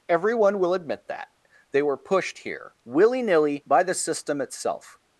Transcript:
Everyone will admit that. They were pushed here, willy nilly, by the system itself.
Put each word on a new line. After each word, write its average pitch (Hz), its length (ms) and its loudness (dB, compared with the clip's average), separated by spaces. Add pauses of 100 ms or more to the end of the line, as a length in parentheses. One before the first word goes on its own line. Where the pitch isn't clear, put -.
Everyone 202 500 2
will 180 140 2
admit 156 340 -6
that. - 200 -10 (440)
They 139 100 2
were 143 160 0
pushed - 420 -2
here, - 340 -14 (100)
willy 214 380 2
nilly, 151 440 2
by 147 160 4
the 185 120 -2
system - 460 -6
itself. - 580 -8 (220)